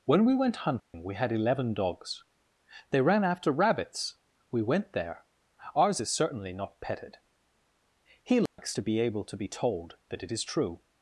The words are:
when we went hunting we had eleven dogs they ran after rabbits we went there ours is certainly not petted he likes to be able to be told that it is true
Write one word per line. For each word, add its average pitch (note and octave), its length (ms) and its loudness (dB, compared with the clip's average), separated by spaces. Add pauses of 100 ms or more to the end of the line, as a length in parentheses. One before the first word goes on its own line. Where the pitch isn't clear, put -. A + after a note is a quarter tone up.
when F3 200 6
we C4 100 6
went B3+ 320 0
hunting G#2+ 360 -4
we G2 120 -4
had B2 160 0
eleven A2+ 440 2
dogs - 480 -4 (680)
they C3+ 120 2
ran F#3+ 220 4
after F3 280 0
rabbits C#3+ 680 0 (340)
we A#2+ 100 0
went D3 320 0
there E2+ 320 -6 (500)
ours F3+ 260 2
is A2 100 -4
certainly G2+ 440 -2
not G2 260 -8
petted - 380 -8 (1040)
he B3 160 2
likes - 340 -4
to A#2+ 80 -2
be A2 180 0
able G#2+ 240 0
to - 140 -12
be G2+ 100 -6
told F2 500 -4 (120)
that - 140 -8
it F2+ 80 -8
is - 120 -4
true F#2 380 -2 (200)